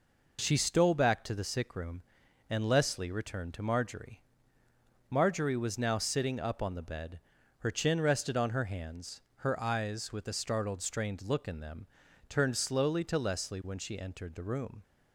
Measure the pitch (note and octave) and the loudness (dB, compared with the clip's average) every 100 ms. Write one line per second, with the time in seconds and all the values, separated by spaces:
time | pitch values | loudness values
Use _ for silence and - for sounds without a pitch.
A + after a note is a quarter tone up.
0 | _ _ _ - - D3 - D#3+ F3 D#3 | _ _ _ -6 2 2 4 6 6 6
1 | B2 A2 - G#2 G2 - A#2+ G2 E2+ F2 | 4 4 -2 -4 -2 -2 -2 -6 -6 -8
2 | - _ _ _ _ A2 A2 C3 C#3+ - | -12 _ _ _ _ 0 4 4 4 -2
3 | F2+ G2+ - G2 F2 - G#2+ A#2+ A#2+ - | -4 -4 -4 -6 -6 -4 0 0 0 -8
4 | - A#2 _ _ _ _ _ _ _ _ | -14 -18 _ _ _ _ _ _ _ _
5 | _ B2+ F#3 E3+ D3 B2+ A#2 G#2+ A#2 A2 | _ 4 4 4 0 2 0 0 2 2
6 | - C#3 C3 B2+ G2+ - G2 F2 D#2+ D#2+ | 2 0 0 0 -2 -2 -2 -4 -6 -6
7 | E2 E2+ _ _ _ _ A#2 - D3+ E3 | -6 -12 _ _ _ _ -4 2 2 4
8 | D3+ C#3 - B2 A#2 B2 G#2 G2 D#2+ E2+ | 4 2 2 0 2 0 -2 -4 -6 -8
9 | F2 - _ _ C3+ - A2+ A#2 G#2+ A2 | -10 -14 _ _ -2 0 0 0 0 -4
10 | - G#2+ G#2 G2+ - A2 G#2 F#2+ - - | -6 -6 -4 -4 0 0 0 -2 -4 -2
11 | G#2+ F#2+ G2 C#3+ - D#2+ D2+ E2 - - | -2 -2 -2 -2 -2 -6 -8 -10 -12 -20
12 | - - - C#3+ C3+ A#2 - C3 D3 E3 | -20 -20 -2 2 2 2 0 2 2 0
13 | E3 E3 A2+ F#2 - F#2+ F#2+ F#2+ - F#2+ | 0 0 2 0 -4 -6 -6 -8 -6 -6
14 | F#2 - F2+ E2 F2+ C3 B2 G#2+ - _ | -8 -8 -10 -8 -4 -4 -4 -12 -20 _
15 | _ | _